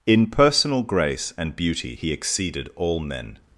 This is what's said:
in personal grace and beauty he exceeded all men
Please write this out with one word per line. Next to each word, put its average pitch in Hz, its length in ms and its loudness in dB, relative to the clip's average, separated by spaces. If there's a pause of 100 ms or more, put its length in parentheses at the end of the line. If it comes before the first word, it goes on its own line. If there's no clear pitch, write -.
in 113 240 6
personal 143 500 4
grace 80 560 -2
and 80 180 -6
beauty 82 380 -2
he 78 200 -4
exceeded 73 640 -4
all 85 240 0
men 64 380 -10 (200)